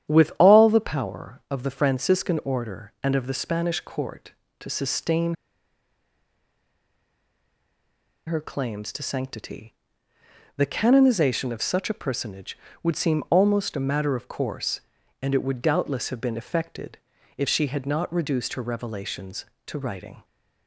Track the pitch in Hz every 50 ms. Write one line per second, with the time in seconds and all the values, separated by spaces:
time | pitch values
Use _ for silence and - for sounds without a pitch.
0 | _ - 156 160 156 - - _ 170 190 208 220 220 220 208 226 214 - 156 151
1 | 113 95 - - 101 104 120 135 _ _ 139 127 123 135 - - 151 139 131 127
2 | - - 185 - - - 165 151 - 139 135 123 117 110 95 85 107 101 _ _
3 | - 139 135 135 123 127 123 - - - 170 165 170 175 165 - - - - -
4 | 135 110 - - _ - _ _ _ _ _ _ - - - - 139 131 - -
5 | - - 165 165 170 170 170 _ _ _ _ _ _ _ _ _ _ _ _ _
6 | _ _ _ _ _ _ _ _ _ _ _ _ _ _ _ _ _ _ _ _
7 | _ _ _ _ _ _ _ _ _ _ _ _ _ _ _ _ _ _ _ _
8 | _ _ _ _ _ 165 165 156 156 - - 143 131 120 107 104 104 - - -
9 | 143 - - 131 131 139 - 110 - - 80 - 107 113 _ _ _ _ _ _
10 | _ _ _ _ _ _ - - - _ _ - 143 - - - 220 233 262 277
11 | 269 262 226 180 156 131 120 - - 123 120 110 - - - 185 - - - _
12 | - 139 123 - - 110 95 98 95 - - _ - - - _ - 165 160 -
13 | - 170 156 156 - _ 165 185 202 208 202 202 196 - - 147 135 135 143 147
14 | 147 147 135 120 - _ - - 135 113 - - - - - - _ _ _ _
15 | _ _ _ _ - 139 135 135 - 135 131 120 - 160 147 156 - - 139 123
16 | - - 131 113 120 120 113 113 - - - 165 160 - _ - - - - _
17 | _ _ _ _ _ _ _ - 139 - - - 151 127 135 143 123 139 147 156
18 | 170 - 165 175 151 139 139 123 - - - 135 113 120 120 113 - 113 110 101
19 | 98 - - - 95 95 95 - - _ _ _ _ - - 143 131 123 98 92
20 | - - - - - _ _ _ _ _ _ _ _